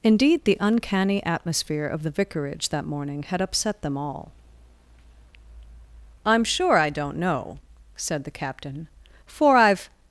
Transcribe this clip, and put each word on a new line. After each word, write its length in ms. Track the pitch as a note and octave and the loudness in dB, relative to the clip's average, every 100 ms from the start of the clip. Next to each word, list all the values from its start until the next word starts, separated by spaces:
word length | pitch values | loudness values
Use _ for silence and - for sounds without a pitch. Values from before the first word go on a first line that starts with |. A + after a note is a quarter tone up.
Indeed 420 | A3 G#3+ C#4 E4+ | 6 6 4 4
the 120 | - - | 2 2
uncanny 640 | G#3 A#3 - G3 G3 G3 | 2 0 0 0 0 -2
atmosphere 600 | - E3 E3+ D#3+ - D3+ | -4 -4 -4 -6 -4 -6
of 160 | D3+ D#3 | -4 -4
the 80 | D#3 | -4
vicarage 600 | D3 G3 E3 C#3 C#3+ - | -2 -4 -4 -8 -6 -4
that 160 | D3+ | -4
morning 380 | D3+ D3 C#3+ C#3+ | -4 -6 -6 -8
had 160 | D3 F3+ | -6 -4
upset 440 | F#3+ - A3 - | -2 -2 -4 -4
them 160 | D3+ C#3 | -6 -6
all. 340 | C#3+ - - - - - - _ _ - - - - - - - - - - - - - | -6 -8 -14 -20 -20 -20 -20 _ _ -20 -20 -20 -20 -20 -20 -20 -20 -20 -20 -20 -20 -6
"I'm 180 | G#3 A3+ | 2 2
sure 320 | A3+ - F4+ | 2 0 4
I 140 | G#3 D3+ | 4 4
don't 280 | D3 C#3+ - | -2 -6 -2
know," 420 | F3+ C#3 - - - - - | -2 -2 -6 -14 -20 -20 -20
said 280 | - - D3+ | -12 -6 -6
the 80 | C#3 | -6
captain, 560 | - C3+ - C#3+ C#3 D#3+ - - - - | -10 -10 -10 -12 -12 -14 -20 -20 -20 -20
"for 300 | - D4 B3+ | 2 6 8
I've 340 | G#3+ F#3+ - _ _ | 6 4 -4 _ _